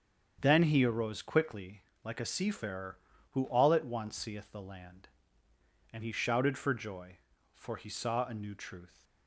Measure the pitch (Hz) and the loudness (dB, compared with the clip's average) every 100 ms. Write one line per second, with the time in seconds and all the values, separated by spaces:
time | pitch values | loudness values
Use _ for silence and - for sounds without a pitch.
0 | _ _ _ - 139 156 165 151 123 113 | _ _ _ 2 6 8 8 6 4 2
1 | 110 104 - 160 160 104 92 101 _ _ | -2 -4 2 2 2 -8 -10 -14 _ _
2 | 113 113 117 - 202 202 107 95 95 - | -10 -6 -6 -2 -4 -2 -6 -6 -8 -12
3 | _ _ _ 135 131 123 143 165 127 117 | _ _ _ -4 0 4 6 6 0 -6
4 | 107 - - 104 - 104 95 95 90 92 | -6 -8 -8 -10 -10 -12 -12 -14 -16 -20
5 | - _ _ _ _ _ _ _ _ 110 | -20 _ _ _ _ _ _ _ _ -8
6 | 113 110 - 120 139 131 143 120 110 92 | -6 -2 2 2 2 0 -2 -2 -4 -10
7 | 90 95 _ _ _ _ - 113 107 - | -14 -20 _ _ _ _ -8 -8 -8 -6
8 | 117 120 123 110 104 98 - 90 87 _ | -2 0 -2 -6 -8 -10 -12 -14 -18 _
9 | _ _ | _ _